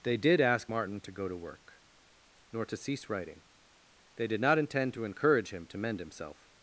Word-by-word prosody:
They 120 -1 +1
did 155 +10 +6
ask 120 -2 +3
Martin 110 -3 -3
to - - -14
go 95 0 -6
to 90 - -7
work, 85 -1 -15 0.7
nor 115 -1 -3
to - - -6
cease 140 -1 -6
writing. 100 -6 -7 0.7
They 115 - -2
did 110 -1 -2
not 155 +4 +6
intend 135 -4 0
to 115 - -6
encourage 110 +9 +3
him 90 -5 -11
to - - -12
mend 110 0 -3
himself. 80 -3 -13
115 Hz, 200 wpm, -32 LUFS, 100-130 Hz, 0.7 s, did